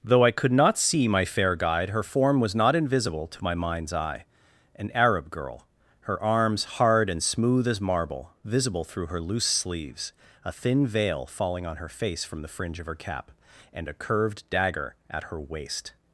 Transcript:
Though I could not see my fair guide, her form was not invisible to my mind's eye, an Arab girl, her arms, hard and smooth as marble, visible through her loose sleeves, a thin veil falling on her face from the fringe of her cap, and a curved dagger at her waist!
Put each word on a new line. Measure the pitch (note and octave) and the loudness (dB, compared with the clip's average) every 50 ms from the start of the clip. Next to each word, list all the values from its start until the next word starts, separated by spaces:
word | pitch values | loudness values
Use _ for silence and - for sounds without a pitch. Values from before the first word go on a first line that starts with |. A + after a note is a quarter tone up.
| - | 4
Though | G#2+ B2 B2 A#2+ | 6 6 8 8
I | A#2+ | 6
could | A2+ - - C3 | 6 4 2 4
not | B2 C3 D3+ F#3+ - - | 6 6 6 6 4 2
see | - - - D#3 B2+ | 0 2 2 2 2
my | A2+ G2+ F#2+ F#2 | 4 4 4 2
fair | - - - G2 F#2 F2+ | 2 0 2 2 2 2
guide, | E2 F2+ E2 E2 E2+ F2+ F#2 | 2 0 0 2 0 0 -2
her | G#2 A2 | -2 -4
form | G2+ - - C#3 C3 C#3 C#3+ C3+ | -4 -2 0 2 2 4 4 4
was | A#2 G#2 F#2+ | 2 2 2
not | A2+ A2 B2 D3 | 4 4 4 4
invisible | E3+ D#3 C3 C3 C3 G#2 - D#2+ D#2 D#2 | 2 0 2 0 0 0 -2 -4 -6 -8
to | - - - F#2 | -8 -10 -4 -2
my | F2 F2 | -2 -2
mind's | F2 F2 E2+ E2+ E2+ E2 D#2 E2+ | 0 -2 -2 -2 -4 -6 -4 -4
eye, | D#2+ D#2 D#2 - - - _ _ _ _ _ _ _ _ _ _ | -4 -4 -4 -6 -10 -12 _ _ _ _ _ _ _ _ _ _
an | - G2+ G2+ - | -10 -10 -4 2
Arab | A#2+ A#2+ A#2+ G#2 E2+ D2 D#2+ | 4 4 4 4 2 -2 -6
girl, | - E2 C#2 C2 A#1+ - - _ _ _ _ _ _ _ | -8 -8 -8 -8 -10 -12 -18 _ _ _ _ _ _ _
her | _ - G2 - | _ -6 -4 -2
arms, | G2+ A2 A2 A2+ A2+ A2 G#2+ G2+ - | 0 2 2 4 4 2 2 -2 -4
hard | - - - B2+ A2+ A2+ A2 A2 | -6 0 2 4 6 6 6 4
and | F#2+ F2 E2 | 2 0 -2
smooth | - - - - A2+ A#2+ B2+ B2+ A#2+ | -2 -2 0 2 2 4 4 2 2
as | B2 A#2 G2 | 0 -2 -2
marble, | G2+ F#2 F2+ F2 E2 D2 C#2+ C2 B1+ - _ _ - | 0 0 0 0 0 -2 -6 -10 -10 -14 _ _ -8
visible | G#2+ A2 C3+ B2+ B2+ F2+ E2+ D#2+ | -2 0 0 0 0 -2 -4 -6
through | - - G2 F2 | -4 -6 -6 -6
her | D#2 F2 E2+ | -4 -4 -6
loose | E2 E2+ G#2 A#2 - | -4 -4 -4 -2 0
sleeves, | - - - - F#2 F2 E2 D#2 C2+ - - - - _ _ - - - _ _ | 0 0 0 -2 -4 -6 -6 -8 -10 -10 -12 -12 -12 _ _ -20 -20 -20 _ _
a | - | -10
thin | - - - B2 B2+ C#3 C#3+ | -10 -2 0 2 2 2 2
veil | A#2+ G#2 A2 G#2+ G2 D#2+ C#2 C2 | 2 2 0 0 0 0 -4 -6
falling | - - - G#2 F2+ F2+ F2+ F2 | -10 -4 -4 -2 -2 -2 -4 -6
on | E2+ D#2+ | -6 -8
her | D2+ E2+ D#2+ | -8 -10 -12
face | - - A#2 G#2 E2+ - - | -8 -6 -4 -4 -4 -6 -8
from | - - D#2 | -8 -8 -10
the | D2+ | -10
fringe | D2+ - - F#2 E2+ E2 F2 | -10 -8 -8 -8 -6 -6 -8
of | D#2+ | -8
her | D#2+ D#2+ | -10 -10
cap, | - - - D#2+ B1 - - - _ _ _ - - - _ - | -10 -8 -8 -8 -8 -10 -14 -20 _ _ _ -20 -20 -20 _ -12
and | F2 E2 D2+ | -10 -10 -10
a | D2+ | -10
curved | _ - - A2+ G#2+ A2 A2 G#2 - - _ | _ -4 -2 0 0 0 0 -2 -8 -10 _
dagger | F2 F#2 F#2+ F#2 - D#2 C#2 A#1+ - _ _ _ | -2 0 0 0 -2 -4 -8 -8 -12 _ _ _
at | D2+ D#2 - | -8 -8 -8
her | - E2+ D#2+ | -8 -10 -10
waist! | D2 C#2 D#2+ D#2 C#2+ - - - - - - _ _ _ | -10 -8 -10 -10 -8 -8 -10 -10 -10 -14 -20 _ _ _